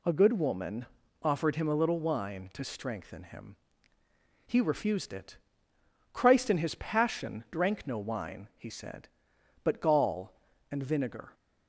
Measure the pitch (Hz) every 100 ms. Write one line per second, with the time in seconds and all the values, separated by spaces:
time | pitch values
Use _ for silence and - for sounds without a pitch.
0 | 175 151 208 214 147 92 87 107 - _
1 | _ _ 156 143 156 151 156 151 160 170
2 | 160 139 101 98 95 - 135 - 135 107
3 | - 82 85 98 101 98 _ _ _ _
4 | _ _ _ _ _ 240 180 139 208 202
5 | - 95 - - _ _ _ _ _ _
6 | _ - 247 262 - 180 160 - - 220
7 | 233 - 113 110 - 147 180 208 147 113
8 | 104 107 82 - 95 _ 117 - - -
9 | - _ _ _ _ _ 170 147 165 151
10 | 113 85 98 _ _ _ _ 143 131 151
11 | 123 110 - _ _ _